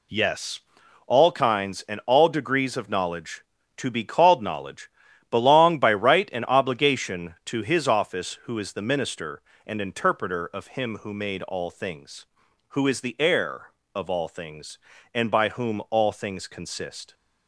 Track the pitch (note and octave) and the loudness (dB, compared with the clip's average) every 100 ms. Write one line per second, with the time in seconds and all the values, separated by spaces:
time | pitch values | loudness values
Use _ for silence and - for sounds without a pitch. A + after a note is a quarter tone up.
0 | _ G2+ G2 D2 - - _ _ _ _ | _ -2 0 -2 -10 -12 _ _ _ _
1 | - B2 E3+ - B2+ G#2 G2 F#2+ - G#2+ | 2 6 6 4 2 2 0 -6 -10 -8
2 | - C3+ E3 D3 A#2 C3+ C3 B2+ G2+ G2+ | 2 6 6 2 -2 -2 -2 -6 -2 -2
3 | F2+ E2+ D#2+ - _ _ _ - C3 A#2 | -2 -4 -10 -16 _ _ _ -8 -4 -4
4 | G#2 - F3 E3+ G2+ D2+ C#2 C#2 - _ | -4 4 6 6 0 -6 -8 -16 -20 _
5 | _ _ _ A#2 B2+ D#3 E3 D#3+ A#2+ G#2 | _ _ _ 4 8 8 8 6 2 4
6 | A#2 E3+ G#3 A#2 A2+ C3 C3 B2 C#3+ C3 | 4 4 2 -6 2 2 2 0 0 0
7 | - F2+ E2+ - - A#2 G#2 E3+ C3+ G#2+ | -4 -8 -10 -14 -8 -8 -2 0 2 0
8 | F#2 F#2 F2 - - A2+ G2 - G#2+ C#3 | 0 -6 -8 -12 -8 -8 -8 -8 -4 -2
9 | A2 - D#2 D2 _ _ - G#2+ G2 - | -4 -6 -12 -12 _ _ -10 -8 -8 -2
10 | F#3 F3 G2+ F2 E2+ G2 - - B2 G#2+ | -2 -2 -6 -6 -6 -10 -12 -10 -8 -8
11 | G#2+ G#2 G2+ F#2+ - F#2 F2 - G2+ D2+ | -10 -8 -6 -6 -6 -6 -8 -8 -10 -10
12 | C#2+ - - _ _ _ _ C#3+ C#3 A#2+ | -16 -20 -20 _ _ _ _ -2 -2 -2
13 | B2 - D#3+ D3 E2 B1+ - _ _ G2+ | -6 -2 0 0 -2 -8 -16 _ _ -8
14 | F2+ F2+ D#2+ - D#2+ D2+ - - _ - | -4 -4 -4 -10 -14 -14 -18 -20 _ -20
15 | _ A#2+ A2+ A2 G#2+ - A#2+ G#2 - A2 | _ -4 0 2 2 0 -4 -4 -2 2
16 | G#2+ - G#2+ F#2+ - - E2 - D#2+ - | 2 0 -8 -8 -10 -12 -12 -10 -10 -12
17 | - _ _ _ | -18 _ _ _